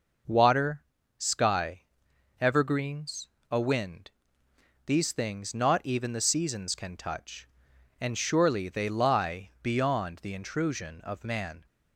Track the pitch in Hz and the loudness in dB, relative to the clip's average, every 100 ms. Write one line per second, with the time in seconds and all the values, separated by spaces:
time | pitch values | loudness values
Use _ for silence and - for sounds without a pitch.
0 | _ _ - 113 120 131 143 147 _ _ | _ _ 0 6 6 6 0 -6 _ _
1 | _ _ - - 110 95 82 90 _ _ | _ _ -6 2 2 2 -2 -8 _ _
2 | _ _ _ _ 127 143 139 143 139 147 | _ _ _ _ 4 4 2 0 -2 -8
3 | 151 - - _ _ 120 120 131 95 85 | -8 -12 -14 _ _ 0 2 0 -2 -10
4 | - _ _ _ _ _ _ _ - 147 | -20 _ _ _ _ _ _ _ 0 0
5 | 160 - 113 101 101 117 127 165 135 123 | 2 -2 -4 -4 -8 0 2 2 0 -2
6 | 120 113 - 156 170 113 90 - 95 90 | -2 -2 0 0 -2 -4 -6 -6 -8 -8
7 | - 80 - - - _ _ - _ _ | -8 -8 -10 -18 -18 _ _ -20 _ _
8 | 123 113 - 156 170 110 90 107 104 110 | -6 -2 0 4 4 2 -2 -2 -2 2
9 | 127 120 85 90 98 _ 120 120 135 131 | 4 4 0 -4 -12 _ -2 0 2 0
10 | 90 85 101 95 98 156 160 135 80 82 | -2 -6 -10 -8 -6 -2 -2 -4 -8 -10
11 | 92 101 113 113 92 82 _ _ _ | -10 -8 -4 -4 -4 -10 _ _ _